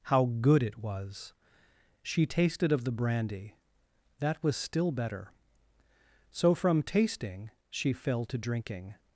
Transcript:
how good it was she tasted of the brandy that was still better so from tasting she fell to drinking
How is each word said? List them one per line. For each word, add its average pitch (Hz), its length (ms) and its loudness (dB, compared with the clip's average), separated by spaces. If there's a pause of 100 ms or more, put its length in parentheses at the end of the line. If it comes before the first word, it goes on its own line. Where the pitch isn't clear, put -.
how 131 220 4
good 123 380 4
it 107 140 -4
was 98 560 -10 (680)
she - 220 2
tasted 170 460 2
of 131 120 2
the 131 80 -2
brandy 110 640 -2 (640)
that 151 240 -2
was 151 140 2
still 170 340 -2
better 110 420 -6 (960)
so 175 240 4
from 165 280 2
tasting 110 680 -2 (180)
she - 240 -2
fell 120 320 -2
to 131 120 -6
drinking 110 580 -6 (200)